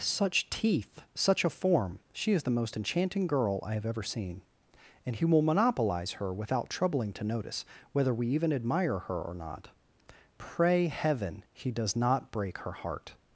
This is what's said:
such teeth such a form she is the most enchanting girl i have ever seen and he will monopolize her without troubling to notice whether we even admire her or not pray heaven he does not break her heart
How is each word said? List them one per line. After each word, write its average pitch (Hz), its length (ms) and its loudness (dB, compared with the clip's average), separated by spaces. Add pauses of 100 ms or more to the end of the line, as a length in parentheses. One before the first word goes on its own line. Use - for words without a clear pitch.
such - 480 -2
teeth - 540 -2 (100)
such - 320 2
a 170 40 4
form 110 500 2 (120)
she - 200 -2
is 180 100 4
the - 80 -2
most 120 260 0
enchanting 180 520 0
girl 120 340 2
i 110 140 -4
have 107 100 -4
ever 113 160 -2
seen 95 400 -6 (640)
and 123 100 -2
he 165 100 0
will 160 180 6
monopolize 151 720 2
her 95 200 -4
without 107 380 -2
troubling 131 420 0
to - 100 -8
notice 113 420 -4 (260)
whether 131 220 2
we 117 160 -2
even 156 220 0
admire 131 480 0
her 87 220 -4
or 87 140 -6
not 82 340 -10 (720)
pray 175 480 2
heaven 110 560 -2 (100)
he - 160 -4
does 113 260 -2
not 123 360 2
break 98 280 -4
her 90 120 -6
heart - 420 -8 (220)